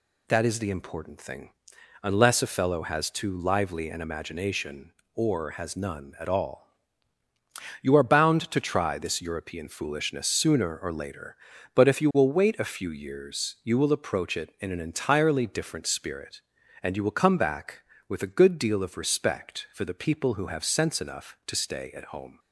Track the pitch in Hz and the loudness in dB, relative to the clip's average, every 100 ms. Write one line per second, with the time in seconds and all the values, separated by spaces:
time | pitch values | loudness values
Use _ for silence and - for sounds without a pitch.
0 | _ _ _ 113 117 113 104 95 - - | _ _ _ 2 2 0 -2 -4 -6 -10
1 | - 73 - 67 - _ - - - - | -10 -16 -12 -12 -14 _ -20 -20 -20 -8
2 | 101 98 120 - - - 90 85 78 80 | -2 6 6 6 0 0 0 -2 -2 -4
3 | - - 104 92 87 101 98 82 80 82 | -4 -6 -4 -2 0 0 0 -4 -8 -8
4 | 80 78 78 82 98 92 73 69 82 _ | -8 -8 -8 -4 -4 -4 -8 -14 -18 _
5 | _ - 113 87 76 - 82 92 98 76 | _ -4 -2 -2 -4 -8 -10 -6 -6 -6
6 | 69 78 82 95 71 - _ _ _ _ | -12 -10 0 0 0 -10 _ _ _ _
7 | _ _ _ _ _ - - - 131 147 | _ _ _ _ _ -18 -16 -4 6 6
8 | 120 147 160 160 - 135 - 98 82 73 | 8 6 8 4 2 -4 0 0 0 -2
9 | 80 - 87 82 - 87 73 - 78 76 | -4 -6 -4 -8 -8 -12 -12 -10 -8 -6
10 | - 69 - - 160 147 90 78 90 80 | -6 -4 -2 2 4 4 2 -2 -6 -6
11 | 71 - - - - - - - 127 131 | -8 -10 -16 -18 -20 -20 2 8 8 6
12 | 151 139 135 160 208 - 110 - 90 76 | 2 4 4 4 2 0 -6 -4 -6 -6
13 | 71 69 71 - - - 113 120 147 147 | -10 -12 -10 -8 -8 -6 0 2 4 2
14 | - 98 87 87 78 _ 98 87 82 - | 0 -2 -2 -6 -8 _ -6 -4 -6 -4
15 | - 147 156 139 117 - - 82 - - | 2 4 4 2 -2 -6 -8 -8 -6 -6
16 | 78 69 - - _ _ _ - 92 95 | -6 -10 -12 -20 _ _ _ -6 -4 0
17 | 104 - 190 180 80 73 - - _ - | -2 2 2 4 0 -2 -12 -20 _ -20
18 | _ 98 98 - 185 165 117 104 92 - | _ -6 -4 6 6 6 0 0 -4 -6
19 | 80 - 110 67 - - - - 104 - | -4 0 -2 -2 -8 -14 -14 -8 -8 -4
20 | - 151 131 101 87 80 - - 160 - | -2 0 -2 -2 -6 -6 -2 0 0 -2
21 | 73 67 - - - - - 69 65 69 | -8 -10 -16 -16 -8 -6 -6 -8 -8 -12
22 | - 76 65 69 _ | -12 -12 -14 -20 _